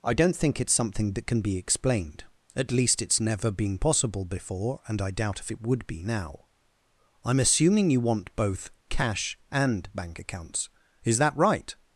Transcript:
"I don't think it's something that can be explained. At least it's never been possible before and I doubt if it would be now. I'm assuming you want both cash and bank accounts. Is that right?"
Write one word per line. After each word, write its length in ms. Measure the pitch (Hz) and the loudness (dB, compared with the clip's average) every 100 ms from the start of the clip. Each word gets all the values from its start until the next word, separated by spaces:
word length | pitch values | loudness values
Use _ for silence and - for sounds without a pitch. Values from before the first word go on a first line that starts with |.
"I 100 | 120 | 0
don't 220 | 117 175 | 2 2
think 240 | 170 156 - | 2 0 0
it's 140 | 123 | 0
something 400 | - 113 98 104 | 2 0 0 -2
that 140 | 98 - | -2 -2
can 140 | 120 | -2
be 160 | 104 92 | 0 -4
explained. 640 | - - 131 117 78 - - _ _ | -2 0 2 0 -2 -12 -20 _ _
At 160 | - 127 | -6 0
least 300 | 123 123 - | 2 2 0
it's 180 | 107 - | 0 0
never 320 | 110 110 117 | 2 0 -2
been 260 | 98 104 95 | 0 -2 0
possible 480 | 156 - 117 98 | 2 2 0 -4
before 560 | 90 92 - 92 110 135 - | -6 -6 -6 -4 -4 -6 -6
and 140 | 104 | -4
I 100 | 98 | -2
doubt 280 | 95 107 95 | -2 -2 -4
if 120 | - | -8
it 180 | 107 113 | -6 -2
would 200 | 127 - | -2 -2
be 140 | 80 | -8
now. 440 | 95 110 80 - _ _ _ _ _ _ _ _ | -4 -4 -4 -12 _ _ _ _ _ _ _ _
I'm 160 | - 131 | 0 2
assuming 500 | 120 - 160 214 185 | 2 4 4 6 4
you 100 | 131 | 4
want 340 | 117 110 90 | 4 0 -2
both 360 | - 104 92 - _ _ | -2 -2 -2 -10 _ _
cash 480 | - 123 98 - - _ | 0 2 -2 -6 -10 _
and 380 | 143 135 104 95 | 0 0 0 -4
bank 280 | 95 87 82 | -10 -10 -12
accounts. 500 | - 92 82 - - _ _ _ | -10 -10 -8 -8 -8 _ _ _
Is 160 | 117 117 | 0 4
that 160 | 147 131 | 2 4
right?" 380 | 190 135 - - _ | 2 2 -4 -18 _